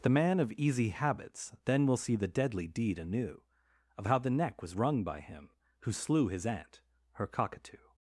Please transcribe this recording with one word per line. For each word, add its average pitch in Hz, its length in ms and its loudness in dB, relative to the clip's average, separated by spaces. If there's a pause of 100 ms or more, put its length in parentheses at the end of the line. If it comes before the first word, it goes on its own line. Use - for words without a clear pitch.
The 127 80 2
man 165 320 4
of 117 140 2
easy 123 360 2
habits - 640 -4 (120)
then 139 200 4
will 131 120 4
see 117 180 0
the 98 120 0
deadly 90 400 -2
deed 101 300 0
anew, 92 460 -4 (540)
Of 101 80 -8
how 131 120 4
the 127 120 0
neck 131 340 -2
was 90 140 -10
wrung 117 320 0
by 76 160 -6
him, 73 300 -18 (300)
who 107 120 -4
slew 151 340 2
his 92 180 -4
aunt, 104 360 -6 (320)
her 101 140 -4
cockatoo. - 580 -6 (180)